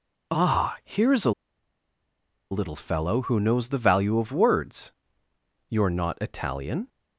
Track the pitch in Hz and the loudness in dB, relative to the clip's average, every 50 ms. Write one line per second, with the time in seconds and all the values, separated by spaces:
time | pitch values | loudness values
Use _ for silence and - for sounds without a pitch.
0 | _ _ _ _ _ _ - 151 175 165 127 - 87 - - - _ - - - | _ _ _ _ _ _ 0 2 2 2 2 0 0 -2 -6 -12 _ -8 -2 0
1 | 220 262 277 233 - 127 104 _ _ _ _ _ _ _ _ _ _ _ _ _ | 2 4 4 4 2 0 0 _ _ _ _ _ _ _ _ _ _ _ _ _
2 | _ _ _ _ _ _ _ _ _ _ 98 95 95 85 76 - - - 87 80 | _ _ _ _ _ _ _ _ _ _ -4 -4 -2 -4 -6 -10 -6 -4 -2 -2
3 | 80 87 101 127 123 - 123 107 101 107 117 127 120 - 139 127 113 104 92 98 | 0 0 -2 -2 0 0 0 2 2 2 0 0 -2 -4 -6 2 4 4 4 4
4 | 101 101 110 113 113 110 127 160 214 247 180 85 69 - - - - - _ _ | 2 2 0 0 -2 -2 0 2 2 2 2 0 -2 -6 -10 -12 -12 -14 _ _
5 | _ _ _ _ _ _ _ _ _ _ _ _ _ _ 113 107 104 92 87 90 | _ _ _ _ _ _ _ _ _ _ _ _ _ _ 0 0 0 2 0 0
6 | 87 85 - - - - - - - 69 67 69 67 73 113 180 247 - _ _ | -2 -2 -2 -4 -8 -8 -8 -6 -6 -6 -6 -6 -6 -4 -4 -6 -6 -8 _ _
7 | _ _ _ | _ _ _